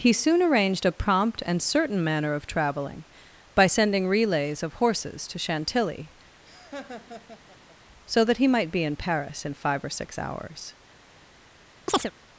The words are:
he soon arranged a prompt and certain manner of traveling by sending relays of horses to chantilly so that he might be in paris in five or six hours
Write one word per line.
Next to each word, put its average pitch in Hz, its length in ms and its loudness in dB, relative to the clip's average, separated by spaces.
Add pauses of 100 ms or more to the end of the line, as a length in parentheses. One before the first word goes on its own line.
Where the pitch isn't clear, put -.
he 240 120 6
soon 330 280 4
arranged 208 460 2
a 175 40 4
prompt 202 540 0
and 175 160 0
certain 269 420 0
manner 151 300 0
of 147 140 -6
traveling 143 560 -4 (500)
by 190 140 6
sending 196 420 2
relays 180 560 0
of 160 120 -8
horses 214 520 -2
to - 120 -10
chantilly 156 760 -4 (1900)
so 226 180 4
that 226 140 2
he 254 80 4
might 233 240 2
be 170 140 0
in 147 100 -2
paris 151 500 -4
in 143 100 -6
five 143 300 -4
or - 60 -8
six - 300 -8
hours - 560 -10 (1600)